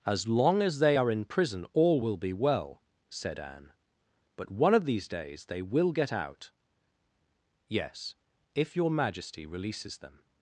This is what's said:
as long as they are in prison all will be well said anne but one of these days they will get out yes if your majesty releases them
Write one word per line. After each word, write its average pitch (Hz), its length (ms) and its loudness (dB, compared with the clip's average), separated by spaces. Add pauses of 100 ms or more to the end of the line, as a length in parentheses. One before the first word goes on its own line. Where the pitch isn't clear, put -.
as 101 220 0
long 135 340 4
as 175 180 0
they 147 180 6
are 123 160 2
in 107 140 -2
prison 101 480 -2
all 160 260 6
will 113 180 0
be 92 160 -2
well 95 500 0 (280)
said 78 300 -6
anne 71 320 -14 (640)
but 95 140 -10
one 139 240 4
of 214 100 4
these 117 240 -2
days 73 380 -8
they 90 160 -6
will 147 300 0
get 147 200 0
out 78 380 -6 (1200)
yes - 460 -6 (400)
if 151 220 -2
your 170 140 2
majesty 107 560 -4
releases 92 520 -8
them 69 220 -20 (220)